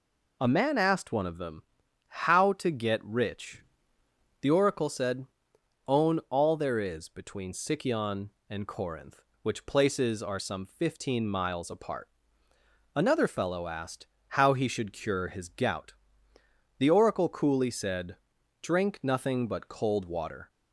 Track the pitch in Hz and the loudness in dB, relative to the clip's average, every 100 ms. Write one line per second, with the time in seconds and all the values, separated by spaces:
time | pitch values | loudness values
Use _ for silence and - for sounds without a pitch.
0 | _ _ _ _ 123 151 277 269 190 190 | _ _ _ _ 2 4 2 2 2 2
1 | - 110 90 85 85 78 _ _ _ _ | 0 -4 -4 -6 -10 -10 _ _ _ _
2 | _ - - 175 196 190 180 139 113 110 | _ -6 4 6 4 2 -2 -2 0 0
3 | 101 113 104 73 - - _ _ _ _ | 0 0 0 -2 -16 -18 _ _ _ _
4 | _ _ _ _ 139 170 202 - 151 - | _ _ _ _ 2 4 4 2 -4 0
5 | 127 127 135 _ _ _ _ _ - 139 | -2 -2 -8 _ _ _ _ _ 2 4
6 | 160 160 - 135 151 160 143 117 98 80 | 4 2 0 2 4 4 0 0 -2 -6
7 | - - - 101 92 92 - 151 131 113 | -12 -16 -12 -8 -8 -8 -4 -2 0 0
8 | 104 98 101 _ _ 101 104 - 90 78 | 0 -4 -6 _ _ -8 -6 -6 -6 -6
9 | 69 - _ _ 110 - - 143 143 - | -14 -20 _ _ -4 -4 0 2 2 2
10 | 120 107 101 95 - 95 95 _ 165 - | -2 -2 -4 -6 -6 -8 -8 _ -4 -4
11 | - 123 107 95 90 87 85 90 - 76 | -4 -2 -2 -2 -2 -4 -8 -12 -10 -10
12 | - _ _ _ _ _ _ _ _ 139 | -12 _ _ _ _ _ _ _ _ 0
13 | 202 330 233 - 92 90 85 82 82 - | 2 2 2 0 -2 -4 -6 -6 -10 -14
14 | - _ _ - 139 131 127 - 104 - | -20 _ _ 4 4 4 0 -2 -6 -6
15 | 110 95 87 98 87 - 120 80 - _ | -4 -2 -4 -8 -12 -2 -2 -2 -8 _
16 | _ _ _ - _ _ _ _ 135 180 | _ _ _ -20 _ _ _ _ 4 6
17 | 220 196 165 - 147 135 127 - 101 92 | 6 4 -2 2 2 2 0 -2 -4 -4
18 | 87 - _ _ _ _ - 175 196 - | -6 -14 _ _ _ _ 0 2 2 -2
19 | 135 131 135 127 117 90 - - 110 104 | -2 0 0 -2 -2 -4 -8 -4 0 0
20 | 90 85 80 64 - _ _ | -2 -6 -6 -10 -16 _ _